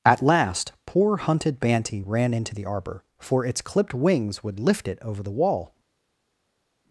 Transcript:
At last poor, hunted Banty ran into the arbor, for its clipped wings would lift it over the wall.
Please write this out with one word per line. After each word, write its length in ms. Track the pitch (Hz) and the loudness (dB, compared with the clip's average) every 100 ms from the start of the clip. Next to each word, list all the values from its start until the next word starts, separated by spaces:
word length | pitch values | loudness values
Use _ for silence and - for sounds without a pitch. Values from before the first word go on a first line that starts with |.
At 200 | 117 123 | 6 6
last 480 | 135 170 107 92 - _ - | 4 4 2 -4 -8 _ -2
poor, 300 | 175 208 202 | 2 2 2
hunted 420 | - 160 160 131 | 0 0 0 0
Banty 420 | 117 117 110 104 | 0 0 -2 -8
ran 340 | 95 113 123 | -4 0 0
into 220 | 113 110 | -2 -4
the 100 | 104 | -8
arbor, 380 | 95 101 - 82 _ _ | -6 -6 -6 -12 _ _
for 260 | - 131 | 0 0
its 160 | 123 - | 0 -6
clipped 320 | - 202 202 | -2 -2 0
wings 520 | 123 165 160 104 98 | 0 2 2 -2 -6
would 160 | 107 98 | -8 0
lift 260 | 139 202 - | 0 0 -2
it 120 | 92 | -8
over 220 | 113 101 | -8 -8
the 60 | 101 | -6
wall. 440 | 104 185 120 82 _ _ _ _ _ _ _ _ _ _ _ _ | -2 0 -2 -6 _ _ _ _ _ _ _ _ _ _ _ _